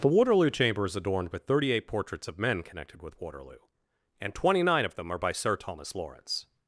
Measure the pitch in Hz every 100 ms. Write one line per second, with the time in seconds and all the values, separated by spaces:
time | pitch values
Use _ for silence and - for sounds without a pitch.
0 | 143 175 254 202 156 - 123 104 98 98
1 | 92 95 90 87 - 139 139 117 - 107
2 | - - - 87 113 98 80 85 73 80
3 | 80 - 82 69 67 64 _ _ _ _
4 | _ _ 101 - 180 190 175 160 104 -
5 | 87 87 90 - 113 101 - 80 73 95
6 | 78 64 - - - _